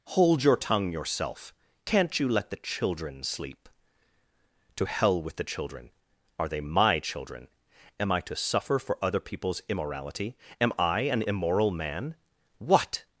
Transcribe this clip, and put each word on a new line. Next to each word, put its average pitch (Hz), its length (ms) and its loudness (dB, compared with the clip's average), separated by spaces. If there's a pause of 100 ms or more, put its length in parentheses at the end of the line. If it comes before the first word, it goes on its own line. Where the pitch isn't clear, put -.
"Hold 170 380 4
your 135 140 8
tongue 98 340 2
yourself! - 600 -6 (320)
Can't 185 340 2
you 143 80 2
let 110 220 0
the 98 80 -6
children 78 680 -4
sleep?" - 460 -8 (1040)
"To 98 100 0
hell 95 360 2
with 78 140 -6
the - 80 -6
children! 67 480 -8 (480)
Are 80 100 -2
they 76 120 -2
my 85 380 4
children? 65 480 -10 (520)
Am 101 120 0
I 90 100 2
to - 140 -8
suffer - 440 0
for - 220 -4
other 95 180 0
people's 95 500 -4
immorality? 76 680 -6 (240)
Am 120 200 2
I 90 220 2
an 127 200 0
immoral 101 500 2
man? 82 440 -4 (420)
What? - 480 0 (140)